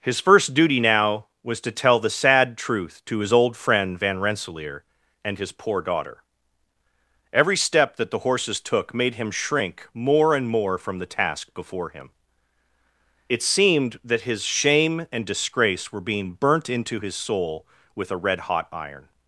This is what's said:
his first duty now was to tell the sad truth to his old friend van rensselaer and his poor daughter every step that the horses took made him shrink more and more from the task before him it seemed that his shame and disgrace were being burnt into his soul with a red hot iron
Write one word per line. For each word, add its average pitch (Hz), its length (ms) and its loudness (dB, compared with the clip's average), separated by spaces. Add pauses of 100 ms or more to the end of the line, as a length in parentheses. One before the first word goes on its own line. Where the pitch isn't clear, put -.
his - 180 -2
first 185 360 6
duty 151 240 4
now 107 480 2 (160)
was 117 180 -6
to 120 100 -6
tell 123 280 4
the 107 100 0
sad 131 480 4
truth 98 480 -6
to 113 140 -4
his 104 120 -2
old 120 240 4
friend 95 440 0
van 98 200 -2
rensselaer 80 640 -6 (400)
and 101 140 -6
his 95 140 -6
poor 104 280 -4
daughter 78 440 -6 (1080)
every 170 260 4
step - 400 2
that 113 120 -4
the 110 100 -4
horses 123 400 -2
took - 360 -2
made 123 200 -2
him 110 140 -4
shrink 104 640 -4
more 151 400 2
and 131 160 -2
more 101 300 0
from 95 180 -6
the 90 80 -6
task - 480 -4
before 90 360 -10
him 67 200 -18 (1200)
it 120 140 0
seemed 156 600 2
that 117 180 0
his 113 220 -4
shame 160 680 2
and 117 120 -4
disgrace 98 680 -2
were 104 80 -8
being 95 320 -6
burnt 139 380 0
into 120 300 -4
his 98 180 -8
soul 87 500 -4 (300)
with 101 160 -6
a 92 40 -2
red 90 240 0
hot 82 300 -2
iron 71 380 -12 (200)